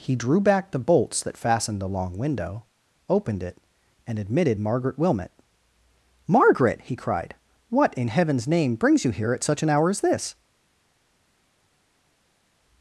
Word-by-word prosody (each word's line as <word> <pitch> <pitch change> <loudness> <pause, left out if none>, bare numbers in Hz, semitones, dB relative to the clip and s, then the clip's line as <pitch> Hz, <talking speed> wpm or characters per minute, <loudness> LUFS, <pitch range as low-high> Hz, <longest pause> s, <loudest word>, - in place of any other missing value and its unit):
He 130 - -2
drew 130 - +2
back 195 -2 +2
the 145 - -3
bolts 120 - +2
that - - -9
fastened 115 -3 -1
the 95 - -6
long 95 -1 -6
window, 110 - -5 0.4
opened 140 - -1
it, 90 +1 -11 0.5
and 115 -2 -6
admitted 110 - 0
Margaret 125 +6 -3
Wilmot. 145 - -1 0.9
"Margaret!" - - +5
he - - -6
cried; - - -5 0.3
"what, 280 +5 +2
in 125 -2 -3
Heaven's 145 -4 0
name, 150 -8 +1
brings 300 - +4
you - - +1
here 115 +2 -3
at 125 - -4
such 150 -2 0
an 155 - 0
hour 150 +4 +3
as 200 - -2
this?" 350 - -1
125 Hz, 150 wpm, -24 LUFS, 110-170 Hz, 0.9 s, Margaret